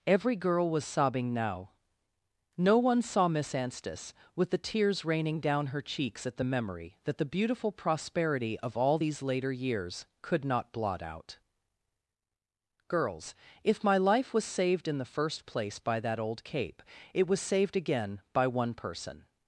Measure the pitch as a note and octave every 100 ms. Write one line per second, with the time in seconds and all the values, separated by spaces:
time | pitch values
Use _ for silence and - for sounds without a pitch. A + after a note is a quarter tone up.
0 | - F#3+ A#3 A3 F3+ F3 F3 D#3+ - -
1 | C3+ B2+ B2 A#2+ A2 F2+ F#2 _ _ _
2 | _ _ _ _ _ - F#3 A3+ B3 A#3+
3 | A3+ G#3 F3 D#3 D3 C3+ B2 - - D#2
4 | - - - - F3+ F3 - A3 G3+ G3
5 | D#3 D#3+ D#3+ D#3 D3 C#3+ C#3+ C#3+ - -
6 | C3 - B2+ - B2+ C3 G#2+ F2 E2+ _
7 | - C#3 D3 F3 A3 B3 A3 - E3+ D#3+
8 | - F3+ E3 C3+ A2+ A2 B2+ A2+ C3 D#3
9 | D#3 C#3+ C3+ C3 C3+ B2+ B2+ A2 F2 -
10 | - _ - E3 C3+ B2 - A#2 G#2+ F2+
11 | E2 D#2+ - - _ _ _ _ _ _
12 | _ _ _ _ _ _ _ _ _ F3
13 | B2 E2 - - - - F#3+ G#3+ G#3 G3
14 | F#3+ A#3 C4 A3 - - F3+ F3+ - C#3+
15 | B2 - D#3 - - B2 G#2 - - A2+
16 | A2+ A2+ A2 A#2 - D3 F#2 - - -
17 | - - F3+ F#3+ - G3 G3 G3 D#3+ C3
18 | G2+ G2+ _ B2+ C3 B2 A#2+ A2+ G2+ E2+
19 | - D2+ - _